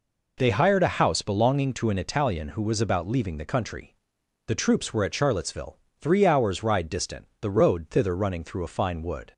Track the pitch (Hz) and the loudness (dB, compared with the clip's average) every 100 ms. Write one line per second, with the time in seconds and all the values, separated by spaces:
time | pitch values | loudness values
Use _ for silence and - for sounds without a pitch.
0 | _ _ _ - 127 101 175 196 165 - | _ _ _ 0 0 4 4 4 2 2
1 | 135 82 - 101 117 143 139 120 113 95 | 2 2 -2 2 4 2 -2 0 0 0
2 | 82 143 135 85 76 110 107 107 107 92 | -2 -2 0 -2 -6 -4 -2 -2 0 0
3 | 85 131 95 76 76 131 101 67 - _ | 0 -2 -2 -6 -4 -4 -4 -12 -16 _
4 | _ _ _ _ - 113 - 240 - 113 | _ _ _ _ -6 -2 2 2 0 -2
5 | 95 - 143 98 - - 65 _ _ _ | -2 0 0 0 -4 -10 -12 _ _ _
6 | 139 196 196 143 110 87 110 104 80 92 | 0 4 6 4 2 0 0 0 0 -6
7 | - 71 - _ 107 101 165 90 78 - | -6 -10 -16 _ -2 2 2 2 -2 -2
8 | 98 90 101 87 80 98 85 - 95 82 | 0 -2 -2 -4 -6 -6 -6 -4 -4 -4
9 | 82 71 - | -6 -8 -10